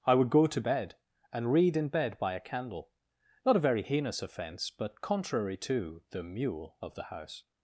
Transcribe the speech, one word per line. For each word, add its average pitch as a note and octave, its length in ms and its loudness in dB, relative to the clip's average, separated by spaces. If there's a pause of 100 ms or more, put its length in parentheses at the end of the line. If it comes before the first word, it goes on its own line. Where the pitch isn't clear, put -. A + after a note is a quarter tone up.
I B2+ 100 8
would B2+ 140 6
go D3+ 180 6
to C#3+ 140 -2
bed A#2 340 -2 (360)
and A#2 200 -2
read E3 260 6
in D3+ 120 0
bed C#3 280 -2
by F#2+ 160 -2
a F#2 60 -4
candle. B2 500 -8 (560)
Not B3+ 100 6
a G3 40 4
very B2 240 2
heinous C#3 380 -2
offence, F2+ 500 -8
but - 300 -8
contrary G#2+ 560 -2
to E2+ 440 -4 (100)
the F2+ 120 -6
mule F2 560 -6
of E2 140 -10
the E2+ 100 -10
house. - 400 -12 (200)